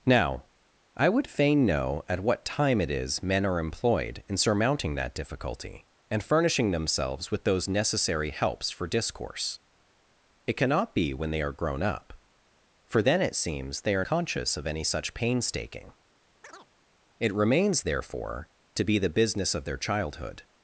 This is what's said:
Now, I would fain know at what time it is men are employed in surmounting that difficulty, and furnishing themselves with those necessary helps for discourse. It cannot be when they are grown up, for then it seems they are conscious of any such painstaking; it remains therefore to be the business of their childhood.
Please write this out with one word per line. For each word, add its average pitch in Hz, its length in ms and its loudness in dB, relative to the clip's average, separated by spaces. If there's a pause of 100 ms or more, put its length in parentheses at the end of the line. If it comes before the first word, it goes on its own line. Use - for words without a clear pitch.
Now, 90 400 4 (520)
I 147 120 4
would 240 200 0
fain 147 360 4
know 73 440 2
at 90 140 -2
what 110 220 0
time 131 360 2
it 73 100 0
is 65 320 -2
men 95 220 2
are 90 140 0
employed 80 680 0
in 95 100 -2
surmounting 110 580 2
that 64 200 -4
difficulty, 65 720 -8 (240)
and 107 120 -2
furnishing 156 480 2
themselves 76 600 -2
with 101 140 -4
those 92 240 2
necessary 92 640 0
helps - 400 -2
for - 160 -6
discourse. - 720 -6 (880)
It 110 100 -2
cannot 151 380 2
be 76 180 2
when 78 180 -2
they 78 120 0
are 71 100 -2
grown 73 300 -2
up, - 300 -4 (720)
for 110 180 2
then 151 180 4
it 135 140 0
seems 69 480 -6
they 101 120 0
are 95 100 0
conscious - 540 -2
of 76 100 -6
any 78 160 -4
such - 300 -4
painstaking; - 800 -4 (1300)
it 110 140 0
remains 131 480 2
therefore 64 680 -4 (260)
to 104 100 0
be 104 140 4
the 92 100 2
business 101 460 2
of 71 100 -4
their 69 140 -4
childhood. 73 640 -4 (200)